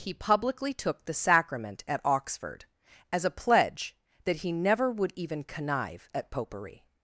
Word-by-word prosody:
He 185 -3 -7
publicly 255 +8 +1
took 165 - -4
the 160 - -5
sacrament 140 - +3
at 145 -2 -2
Oxford, 135 -1 -1 0.5
as 180 +1 0
a - - +4
pledge 235 +4 +3 0.3
that 180 -3 0
he 175 +3 -4
never 210 +10 +3
would 200 -6 -1
even 165 -4 -6
connive 140 - -5
at - - -5
Popery. - - -9
175 Hz, 155 wpm, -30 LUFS, 145-210 Hz, 0.5 s, a